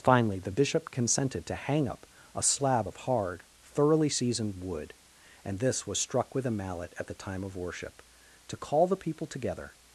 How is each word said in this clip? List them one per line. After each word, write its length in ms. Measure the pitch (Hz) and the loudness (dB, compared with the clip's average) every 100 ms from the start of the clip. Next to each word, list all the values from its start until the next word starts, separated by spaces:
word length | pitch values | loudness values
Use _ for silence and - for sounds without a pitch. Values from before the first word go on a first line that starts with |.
Finally 380 | - 127 110 95 | 8 6 6 0
the 120 | 95 | -4
bishop 380 | 95 139 160 - | 0 2 2 -2
consented 560 | - 117 - 135 90 | -2 0 2 0 -2
to 100 | - | -6
hang 320 | 92 - 147 | -6 0 0
up 220 | 123 69 - - - | 0 -4 -14 -20 -10
a 80 | - | -2
slab 460 | - - 139 123 98 | 0 2 2 2 0
of 100 | - | -6
hard, 460 | - 123 92 90 - - | -2 0 0 -6 -14 -20
thoroughly 460 | - - 147 156 151 | -6 2 6 6 4
seasoned 540 | - 123 113 107 95 | 2 0 0 -2 -4
wood, 300 | 92 80 76 - - - - - | -6 -6 -8 -16 -20 -20 -20 -12
and 160 | 95 98 | -8 -2
this 280 | 131 120 - | 0 0 -4
was 120 | 98 | -4
struck 360 | - 127 - | 0 0 0
with 120 | 135 127 | -2 -2
a 40 | |
mallet 440 | 107 95 87 87 - | -2 -4 -6 -8 -10
at 100 | - | -10
the 60 | |
time 300 | - - 95 | -8 -6 -6
of 120 | 98 92 | -6 -6
worship, 460 | 90 - - - - - - - - | -6 -8 -12 -14 -20 -20 -20 -20 -14
to 80 | - | -12
call 320 | - 147 180 | -2 2 2
the 80 | 190 | 2
people 300 | - 156 156 | -4 -6 -8
together. 500 | 139 117 82 69 - - | -6 -6 -6 -12 -18 -20